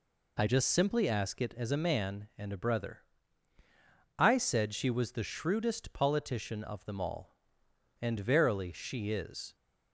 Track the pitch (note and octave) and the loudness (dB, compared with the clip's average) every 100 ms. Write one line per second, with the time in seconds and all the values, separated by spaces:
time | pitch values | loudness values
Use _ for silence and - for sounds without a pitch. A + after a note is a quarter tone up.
0 | _ _ _ - G#2+ C3 - - G3+ A#3 | _ _ _ 0 4 4 4 2 2 2
1 | E3 G#2 G2 - A#2+ - A#2 C#3+ E3+ C3 | 2 2 0 -2 -4 -2 -2 0 2 0
2 | G2 G2+ G#2 - G2+ G2 A#2+ A2 F2+ - | 0 -4 -10 -10 -8 -2 0 0 -2 -12
3 | _ _ _ _ _ _ _ _ _ _ | _ _ _ _ _ _ _ _ _ _
4 | _ - D#3+ B3+ - A#2 G#2+ G#2+ C3 A#2+ | _ 2 4 4 2 2 2 0 0 0
5 | A#2+ - G#2 - D#3+ G#3+ A#3 A3 - - | 0 -2 -6 -4 0 0 0 -2 -8 0
6 | C#3+ D3+ - A#2+ - G#2+ G#2+ G#2 - G2 | 2 2 -2 -6 -4 -6 -6 -8 -6 -4
7 | F2+ D#2+ - _ _ _ _ _ _ _ | -4 -4 -14 _ _ _ _ _ _ _
8 | A#2+ A2 G2 D3 C#3+ G2+ F2+ - - B2+ | -2 -2 2 4 4 2 -4 -8 -8 -4
9 | G#2 G#2 D#2+ - - _ _ _ _ | -2 -2 -4 -10 -14 _ _ _ _